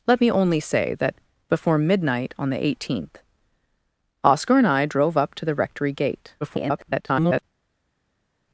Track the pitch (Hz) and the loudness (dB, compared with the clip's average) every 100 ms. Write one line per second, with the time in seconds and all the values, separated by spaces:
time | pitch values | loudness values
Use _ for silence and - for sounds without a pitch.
0 | - 240 233 196 185 160 - 120 67 - | 2 4 4 4 2 0 0 -2 -2 -2
1 | 139 - _ _ _ 160 - 156 156 202 | -4 -4 _ _ _ -2 2 0 2 0
2 | 156 123 131 - 135 135 147 - - 117 | 0 -4 -6 -6 -6 -2 -4 -4 -6 -8
3 | 73 - _ _ _ _ _ _ _ _ | -8 -18 _ _ _ _ _ _ _ _
4 | _ _ 139 143 - 269 214 135 151 139 | _ _ 2 2 2 4 4 2 0 0
5 | 151 156 147 - 160 143 98 - 143 139 | 0 0 -2 -4 -6 -4 -4 -4 -6 -2
6 | 139 - - _ 151 - 143 143 - - | -4 -4 -14 _ -8 -6 -4 -6 -4 -8
7 | - 135 165 - _ _ _ _ _ _ | -2 0 2 0 _ _ _ _ _ _
8 | _ _ _ _ _ | _ _ _ _ _